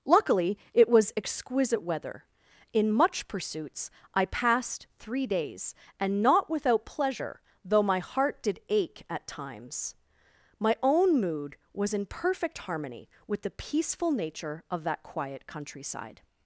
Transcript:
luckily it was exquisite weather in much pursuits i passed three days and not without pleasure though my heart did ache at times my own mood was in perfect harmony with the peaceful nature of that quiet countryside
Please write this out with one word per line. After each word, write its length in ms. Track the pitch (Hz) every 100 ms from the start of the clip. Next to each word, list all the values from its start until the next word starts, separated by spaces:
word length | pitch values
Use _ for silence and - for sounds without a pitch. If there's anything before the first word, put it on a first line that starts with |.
luckily 520 | - 370 - 202 175 208 -
it 160 | - 233
was 240 | 233 208
exquisite 680 | - - - - 254 262 226
weather 420 | 170 156 131 - _ _ _ _ _
in 180 | 220 214
much 360 | 214 349 - -
pursuits 640 | 190 - 160 151 - - - -
i 120 | 196
passed 640 | 190 - 240 247 - - - _
three 300 | - 262 254
days 480 | 190 143 95 - - - _
and 240 | 196 202
not 260 | 233 359 -
without 360 | 311 262 226
pleasure 560 | - - 277 247 127 - _ _
though 200 | 180 214
my 160 | 202 185
heart 420 | 180 - 277 -
did 200 | 214 180 -
ache 340 | 214 170 - -
at 180 | 165 -
times 680 | - 139 107 123 - - - _ _ _ _ _ _
my 160 | 220 220
own 380 | 262 320 381 294
mood 380 | 185 156 143 - _
was 200 | - 202
in 120 | 208
perfect 540 | 202 - 359 370 320 -
harmony 500 | - 160 143 117 - _ -
with 140 | 208
the 80 | 196
peaceful 600 | - - 302 311 - 339
nature 520 | 269 160 - 156 156 _
of 140 | 170
that 200 | 160 156
quiet 440 | - - 139 135 -
countryside 760 | 156 143 139 139 - 113 - _ _